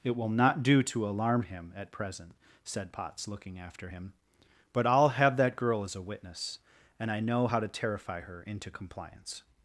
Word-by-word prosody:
"It 120 Hz, -2 st, 0 dB
will 115 Hz, -2 st, -3 dB
not 125 Hz, +5 st, +4 dB
do 135 Hz, +1 st, +7 dB
to 115 Hz, -4 st, -2 dB
alarm 115 Hz, +4 st, +1 dB
him 85 Hz, -4 st, -13 dB
at 100 Hz, -3 st, -12 dB
present," 95 Hz, -5 st, -9 dB, 0.3 s
said -, -, -7 dB
Potts, -, -, -8 dB
looking 100 Hz, -3 st, -12 dB
after 90 Hz, 0 st, -14 dB
him, 90 Hz, +1 st, -13 dB, 0.6 s
"but 120 Hz, -1 st, +2 dB
I'll 140 Hz, +4 st, +7 dB
have 140 Hz, 0 st, +4 dB
that 130 Hz, -2 st, +3 dB
girl 115 Hz, -4 st, 0 dB
as 95 Hz, -1 st, -7 dB
a 95 Hz, -, -9 dB
witness, 90 Hz, -3 st, -9 dB, 0.4 s
and 115 Hz, -1 st, -4 dB
I 105 Hz, 0 st, -2 dB
know 120 Hz, +2 st, +2 dB
how 120 Hz, -1 st, +2 dB
to 110 Hz, -, -4 dB
terrify 100 Hz, -5 st, -5 dB
her 90 Hz, -1 st, -15 dB
into 105 Hz, 0 st, -10 dB
compliance. -, -, -12 dB
105 Hz, 195 wpm, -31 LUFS, 95-120 Hz, 0.6 s, do